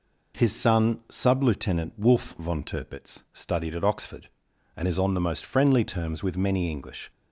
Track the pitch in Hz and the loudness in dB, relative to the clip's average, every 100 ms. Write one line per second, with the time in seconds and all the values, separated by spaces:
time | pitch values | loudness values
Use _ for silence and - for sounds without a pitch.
0 | _ _ _ - 117 - 120 113 110 113 | _ _ _ 0 0 2 4 4 4 0
1 | _ - 123 131 131 98 104 85 82 - | _ 0 2 4 2 2 0 0 -2 0
2 | 107 123 - - 82 80 - 78 67 69 | 4 4 0 -8 -4 -4 -4 -6 -6 -12
3 | - - _ - - 85 82 82 98 107 | -14 -18 _ -16 -4 -2 -2 0 0 0
4 | - - - _ _ _ _ - 90 85 | -8 -14 -18 _ _ _ _ -4 -2 2
5 | 98 92 87 78 - 131 143 131 110 90 | 2 2 0 -2 -2 2 4 2 0 -4
6 | 82 80 95 90 98 95 85 73 65 - | -4 -2 -4 0 0 0 -2 -4 -8 -14
7 | - _ _ | -16 _ _